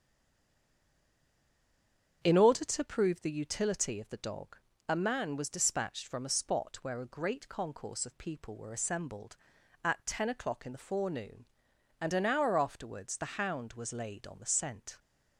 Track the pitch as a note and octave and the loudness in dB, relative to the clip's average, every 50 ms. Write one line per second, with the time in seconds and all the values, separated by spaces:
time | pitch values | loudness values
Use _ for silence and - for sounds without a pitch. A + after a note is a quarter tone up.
0 | _ _ _ _ _ _ _ _ _ _ _ _ _ _ _ _ _ _ _ _ | _ _ _ _ _ _ _ _ _ _ _ _ _ _ _ _ _ _ _ _
1 | _ _ _ _ _ _ _ _ _ _ _ _ _ _ _ _ _ _ _ _ | _ _ _ _ _ _ _ _ _ _ _ _ _ _ _ _ _ _ _ _
2 | _ _ _ _ - F3 E3 F#3 G#3 A#3 B3+ - D4+ - - - C#4+ - - - | _ _ _ _ 6 8 10 10 10 10 8 6 0 -2 -2 -2 -2 -2 2 2
3 | G#3 F#3 F3 - - D#3 D3+ D3+ D3 _ - - G#3 G#3+ F#3+ - - - A#2 G2+ | 4 4 2 0 -2 -4 -2 -2 -2 _ 0 0 2 0 2 0 0 -2 -2 -6
4 | A2 _ - - - A2 G2+ G#2 - _ - - _ _ _ _ _ - D#3+ E3 | -6 _ -10 -6 -6 -6 -6 -6 -10 _ -18 -20 _ _ _ _ _ 0 2 2
5 | F#3 G#3+ B3 C#4 A3+ D#3 C#3+ C#3 D3 - - F3 - - - D3 A#2 - - - | 2 2 0 0 -2 -2 -2 -2 -4 -4 -2 0 0 2 2 0 -2 -2 -6 -10
6 | - - - B2 C3 C3+ - - - - F#3+ C3 - - - - - C3+ B2 A#2+ | -10 -6 -6 -6 -2 0 -2 -2 0 0 0 0 0 -4 -12 -10 -6 -6 -6 -6
7 | B2+ A#2+ - C#3 D#3+ F#3+ B3 C#4+ - _ - - F#3 D#3 C#3 - - G#2+ G#2+ - | -6 -8 -6 -2 -2 -2 -2 -2 -8 _ -6 -4 -4 -4 -6 -8 -10 -8 -6 -6
8 | - - _ _ - E3+ D#3 - - - G#2+ G#2+ G#2+ A2 A2+ - - - F3 E3+ | -6 -8 _ _ -6 -6 -6 -6 -8 -12 -10 -10 -8 -8 -4 -4 -2 -2 0 -2
9 | F3 C3+ A2 G#2 G#2+ - - _ _ - _ _ _ _ - _ - E3+ D#3 - | -2 -4 -6 -8 -10 -14 -18 _ _ -20 _ _ _ _ -20 _ 0 0 0 0
10 | _ - - - G#3+ A3+ B3 - - C3+ A#2+ _ - B2+ B2+ - - - G3 G3 | _ -6 -2 0 -2 -2 -2 -2 -2 -4 -4 _ -6 -10 -10 -10 -6 -2 0 0
11 | G3 F#3+ E3 B2 G#2 - - - A#2+ _ _ _ _ _ _ _ _ _ _ _ | 0 0 -2 -4 -6 -8 -14 -20 -20 _ _ _ _ _ _ _ _ _ _ _
12 | E3 D#3+ F3+ F#3 F#3+ G#3+ C4 D4+ D4 B3 F#3+ D#3+ C#3+ C3+ - - A#2+ A2+ A2 G#2 | -2 2 2 2 4 4 4 4 4 4 6 4 4 2 0 -12 -12 -10 -8 -10
13 | F#2+ - - - - - - - G3+ G3 E3 C3+ A#2+ A2+ A#2 A#2 A#2 - B2 A#2+ | -6 -6 -6 -6 -4 -6 -2 -2 -2 -2 -2 -4 -6 -8 -8 -8 -8 -6 -4 -4
14 | A#2 G#2+ G#2 - - F#2+ F#2+ G2 G#2 - - - - D3 A2 F#2+ _ - - - | -4 -6 -6 -10 -12 -14 -14 -10 -2 0 0 0 0 -2 -8 -8 _ -16 -18 -18
15 | _ _ _ _ _ _ _ | _ _ _ _ _ _ _